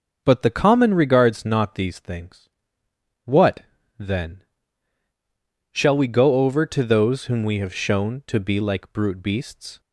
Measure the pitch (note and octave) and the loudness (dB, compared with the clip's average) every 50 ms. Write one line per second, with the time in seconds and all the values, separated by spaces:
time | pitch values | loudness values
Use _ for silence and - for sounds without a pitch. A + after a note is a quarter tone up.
0 | _ _ _ _ _ C#3+ B2+ - - A#2 - - - G3+ A#3 B3 B3 A3 G3 E3+ | _ _ _ _ _ 2 2 2 2 -2 -2 2 2 4 4 4 4 2 4 2
1 | D3+ C3 B2+ B2+ B2 A#2 A2+ - - A2 A2 A2 G#2+ G2+ _ - F#2+ F2+ F2 - | 2 4 4 4 4 4 2 -2 -4 -2 0 0 -2 -2 _ -4 -4 -4 -6 -10
2 | _ - F2 E2+ E2+ F#2 _ _ _ _ _ _ _ _ _ _ _ _ _ _ | _ -12 -10 -10 -12 -14 _ _ _ _ _ _ _ _ _ _ _ _ _ _
3 | _ _ _ _ _ A#2 B2+ E3 F#3 A#2 - - _ _ _ _ _ _ _ - | _ _ _ _ _ 0 2 4 4 4 2 -4 _ _ _ _ _ _ _ -14
4 | G#2 G2 G2 F2+ E2+ D#2+ F2+ F#2 _ _ _ _ _ _ _ _ _ _ _ _ | -6 -4 -4 -4 -4 -8 -12 -18 _ _ _ _ _ _ _ _ _ _ _ _
5 | _ _ _ _ _ _ _ _ _ _ _ _ _ _ _ - - D3 C#3 C#3+ | _ _ _ _ _ _ _ _ _ _ _ _ _ _ _ -2 0 0 0 0
6 | C#3 A#2+ A2 A#2+ B2+ D3 B2+ C3 C3+ C3+ B2+ D3+ D#3+ D#3 - C#3+ B2+ A2 A2+ G#2+ | -2 0 2 2 2 4 4 2 0 0 0 -2 -4 -2 -2 -4 0 2 2 2
7 | G#2+ A#2 C3 C3+ - - B2 A#2 G#2+ G#2+ G#2 G2+ G2 F#2+ - - - - G#2 G2 | 2 0 0 -4 -4 -4 -4 -2 -2 -2 -4 -4 -6 -8 -8 -8 -4 -2 -2 -2
8 | G2+ G#2+ A#2+ C3+ _ - - A2 F#2+ G#2 G2+ G2+ G#2+ G#2 G2 F#2+ - _ _ G#2+ | -2 -4 -6 -10 _ -4 -4 -4 -2 -2 -4 -2 -2 -4 -4 -6 -8 _ _ -4
9 | G#2 G2+ F#2 F#2+ F2+ G2+ G2 A#2+ D3 - - _ - - - _ _ _ | -4 -4 -4 -4 -4 -4 -4 -4 -6 -10 -20 _ -20 -20 -20 _ _ _